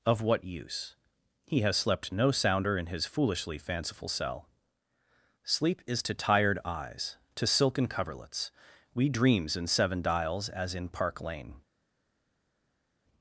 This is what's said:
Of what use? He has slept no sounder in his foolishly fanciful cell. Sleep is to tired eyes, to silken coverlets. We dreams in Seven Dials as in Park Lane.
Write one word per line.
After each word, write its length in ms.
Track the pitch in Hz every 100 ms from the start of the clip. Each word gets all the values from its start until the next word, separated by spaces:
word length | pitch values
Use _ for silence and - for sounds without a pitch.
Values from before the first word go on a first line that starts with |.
Of 160 | - 113
what 220 | 110 104
use? 520 | 92 85 - - - _ _ _ _ _
He 160 | _ 143
has 160 | 104 92
slept 340 | 113 92 -
no 200 | 95 135
sounder 460 | 135 107 95 98 95
in 80 | 85
his 200 | 87 -
foolishly 520 | - 131 87 - 78
fanciful 500 | - 85 - - -
cell. 400 | - 67 64 - _ _ _ _ _ _ _ _ _
Sleep 380 | - - 160 185 -
is 160 | 120
to 100 | -
tired 440 | 104 - 104 104 95
eyes, 540 | 87 82 64 - - - _ -
to 100 | 120
silken 400 | - 135 131 127
coverlets. 640 | - 82 65 57 - - _ - - _
We 140 | 120 143
dreams 480 | 113 131 107 76 90
in 100 | 85
Seven 340 | - 98 92
Dials 480 | 85 85 80 92 104
as 260 | 95 92
in 140 | 92 87
Park 320 | - 90 -
Lane. 360 | 82 78 62 67 _ _ _ _ _ _ _ _ _ _ _ _ _ _ _ _